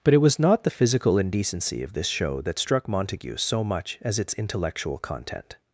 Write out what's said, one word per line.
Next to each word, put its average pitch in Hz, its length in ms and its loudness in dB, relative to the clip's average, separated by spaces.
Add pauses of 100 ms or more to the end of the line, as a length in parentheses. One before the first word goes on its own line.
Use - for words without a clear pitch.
But 143 120 6
it 143 60 8
was 147 180 4
not 175 240 4
the - 80 0
physical 117 480 4
indecency 95 640 -2
of 80 100 -8
this 80 160 -4
show 69 340 -2
that 82 160 -4
struck - 300 -2
Montague 95 480 -4
so 110 280 -2
much 98 380 -4
as 107 160 -2
its 104 160 -4
intellectual 85 640 -4
content. - 600 -10 (160)